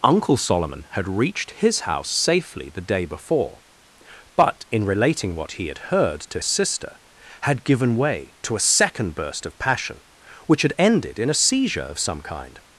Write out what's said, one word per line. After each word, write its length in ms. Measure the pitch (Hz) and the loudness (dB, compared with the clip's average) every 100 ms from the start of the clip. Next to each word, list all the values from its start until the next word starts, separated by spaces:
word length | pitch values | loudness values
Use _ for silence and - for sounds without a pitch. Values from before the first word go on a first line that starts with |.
Uncle 340 | 123 190 - 135 | 6 4 4 2
Solomon 500 | - 90 85 67 76 | 4 2 0 -6 -8
had 140 | - 92 | -6 -4
reached 440 | 95 147 - - | 0 -2 -2 -10
his 300 | - 220 220 | 0 0 2
house 280 | - 73 - | -2 -4 -2
safely 600 | - - 180 - - 69 | -2 2 0 -2 -12 -10
the 100 | 95 | -10
day 240 | 90 95 | -2 -2
before, 560 | 85 78 - 156 85 - _ - - - - - - | -2 -8 -2 0 0 -6 _ -20 -20 -20 -20 -20 -4
but, 300 | - - - - | 2 2 2 -4
in 140 | 113 98 | -2 0
relating 480 | 98 127 156 98 | 2 2 0 -4
what 180 | 82 78 | -6 -8
he 140 | - 80 | -6 -8
had 240 | - - | -8 -2
heard 300 | 190 117 73 | 0 0 -2
to 200 | - 90 | -8 -6
sister, 560 | - - 196 - - - - - - - | -2 -2 -2 -4 -10 -16 -20 -20 -20 -6
had 220 | - 135 | -2 0
given 320 | - 131 127 117 | 2 2 4 2
way 380 | 147 90 67 - | 0 -2 -6 -12
to 100 | - | -6
a 120 | 113 - | -2 2
second 500 | - 202 - 101 76 | 2 2 0 -4 -4
burst 300 | 76 - - | -6 -6 -10
of 120 | - | -4
passion, 440 | 131 127 - - - - - - - | -2 -2 -4 -12 -20 -20 -20 -14 2
which 160 | 156 | 4
had 120 | 147 - | 4 4
ended 400 | 196 214 78 69 | 4 4 0 -2
in 120 | 120 | 0
a 100 | - | 2
seizure 480 | - 262 262 - 67 | 2 2 0 -2 -6
of 100 | 76 | -4
some 220 | - 78 | -4 -4
kind. 400 | - 76 65 - - | -8 -10 -10 -18 -20